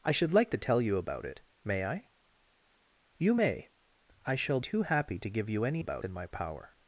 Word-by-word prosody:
I 150 - +3
should 165 +3 +3
like 220 +2 +7
to - - +1
tell 120 -1 +3
you 105 -4 +2
about 90 - -4
it; - - -10 0.2
may 95 -2 0
I?" - - -5 1.1
"You 210 +8 +4
may; 220 -4 +2 0.6
I 135 - +1
shall 135 -1 +2
too 215 - 0
happy 150 -6 +1
to 110 - -6
give 110 0 -2
you 110 +1 0
any 160 +6 -1
about 165 - -4
in 95 - -5
my 90 -1 -8
power." - - -8
130 Hz, 210 wpm, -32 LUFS, 105-165 Hz, 1.1 s, like